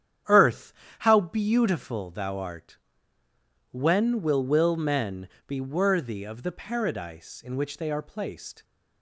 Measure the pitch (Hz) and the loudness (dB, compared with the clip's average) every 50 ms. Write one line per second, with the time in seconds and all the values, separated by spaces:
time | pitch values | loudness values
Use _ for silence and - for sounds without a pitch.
0 | _ _ _ _ _ - 208 208 170 123 - - - - _ - - - - _ | _ _ _ _ _ 6 8 8 8 6 2 -4 -14 -20 _ -20 -20 -20 -18 _
1 | - 226 220 208 180 165 - 220 208 208 226 240 240 190 185 135 - - 123 107 | 4 6 6 6 4 0 -4 -4 0 2 2 4 4 2 0 -2 -2 -4 -4 -4
2 | 95 87 85 107 98 98 98 98 95 90 85 85 _ - - _ _ _ _ _ | -4 -6 -6 -6 -4 -4 -4 -4 -6 -6 -8 -10 _ -20 -20 _ _ _ _ _
3 | _ _ _ _ _ _ _ _ _ _ _ _ _ _ - 127 135 160 175 202 | _ _ _ _ _ _ _ _ _ _ _ _ _ _ -8 0 2 2 4 4
4 | 226 240 240 226 165 156 143 135 127 127 147 156 165 170 170 165 156 147 147 139 | 2 2 0 0 0 2 2 2 2 2 2 4 4 2 0 0 -2 0 0 0
5 | 117 101 95 92 92 - _ _ _ - 139 135 135 135 139 175 196 202 190 175 | -2 -2 -6 -8 -10 -14 _ _ _ -8 -6 -6 -6 -4 -2 0 2 2 2 0
6 | 135 117 110 101 98 104 113 120 123 180 170 - - - 233 240 226 180 117 101 | -2 -4 -8 -8 -8 -10 -12 -6 -8 -8 -8 -8 -10 -6 -4 -2 -2 -2 -4 -4
7 | 87 85 82 90 - - - - - 123 127 131 147 143 - - 165 156 151 151 | -8 -10 -12 -14 -18 -18 -20 -16 -10 -8 -4 -4 -4 -6 -6 -6 -4 -4 -4 -4
8 | 151 - _ 214 196 127 87 - - - - - _ _ _ _ _ _ _ _ | -6 -8 _ -6 -6 -6 -6 -10 -14 -18 -18 -18 _ _ _ _ _ _ _ _